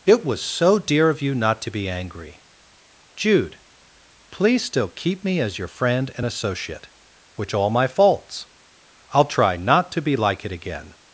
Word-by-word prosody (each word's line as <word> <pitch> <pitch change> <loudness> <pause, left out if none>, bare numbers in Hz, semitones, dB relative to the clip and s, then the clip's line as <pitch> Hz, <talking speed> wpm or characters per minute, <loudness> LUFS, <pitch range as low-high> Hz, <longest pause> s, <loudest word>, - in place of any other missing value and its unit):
It 220 +4 +6
was - - -3
so 190 +5 +3
dear 160 -3 +3
of 155 -1 -2
you 140 -1 -2
not 110 -2 0
to - - -7
be 100 -3 -5
angry! 90 -4 -10 0.7
Jude, - - +1 0.7
please 220 +4 +2
still 245 - -1
keep 185 +3 -5
me 185 -3 -1
as 105 - -3
your 90 - -7
friend 125 +7 -1
and 120 - -4
associate, 120 - -5 0.5
which 105 0 -7
all 100 0 +1
my 125 +3 +2
faults. 195 +9 +2 0.7
I'll - - +5
try 90 - +2
not 175 - +2
to 165 - -3
be 145 -2 0
like 100 -3 -1
it 105 - -8
again. 90 -2 -11
125 Hz, 170 wpm, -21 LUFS, -, 0.7 s, It